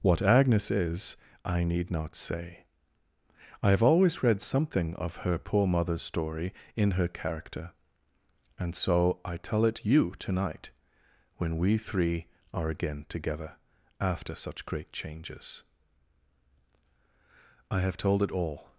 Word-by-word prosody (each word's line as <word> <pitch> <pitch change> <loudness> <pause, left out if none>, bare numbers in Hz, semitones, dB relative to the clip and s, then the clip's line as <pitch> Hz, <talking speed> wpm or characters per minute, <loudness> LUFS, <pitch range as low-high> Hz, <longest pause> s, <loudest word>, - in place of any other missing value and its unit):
What 90 -3 +4
Agnes 120 0 +6
is, 85 -1 0 0.3
I 85 -1 0
need 85 +1 -1
not 80 -2 -4
say. 85 +1 -5 1.0
I 100 - +5
have 100 +3 +4
always 165 +5 +6
read 115 -5 +5
something 95 - +2
of 90 -1 -6
her 85 -2 +2
poor 100 +3 +1
mother's 85 -2 0
story, 80 +2 -4 0.2
in 105 -3 +2
her 90 -1 +1
character; 80 -2 -7 0.9
and 85 -1 -4
so 90 0 +3
I 85 -2 -5
tell 110 +5 +1
it 115 0 -1
you 110 - +4
tonight, 95 -3 -3 0.7
when 80 -2 -2
we 95 +6 +3
three 85 -6 -1 0.3
are 80 -3 -2
again 75 -1 -4
together, 80 -1 -5 0.4
after - - -2
such - - -3
great - - -6
changes. 80 +1 -6 2.1
I 95 - 0
have 95 -1 -1
told 100 0 +2
it 100 - +1
all. 80 -5 -4
90 Hz, 135 wpm, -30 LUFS, 85-100 Hz, 2.1 s, Agnes